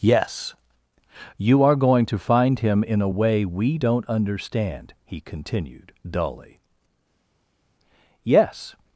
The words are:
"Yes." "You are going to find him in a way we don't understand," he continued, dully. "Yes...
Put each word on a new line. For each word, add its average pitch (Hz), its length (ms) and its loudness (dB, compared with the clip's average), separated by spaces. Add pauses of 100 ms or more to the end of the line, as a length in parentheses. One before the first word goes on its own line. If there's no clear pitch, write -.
"Yes." - 540 0 (800)
"You 123 240 4
are 143 140 6
going 127 320 4
to 107 100 -4
find 123 400 2
him 104 260 2
in 107 200 -2
a 98 60 -2
way 104 360 0
we 104 340 -2
don't 120 300 -2
understand," 101 880 -4 (140)
he 80 140 -12
continued, 78 720 -10 (160)
dully. 78 540 -6 (1600)
"Yes... - 500 0 (220)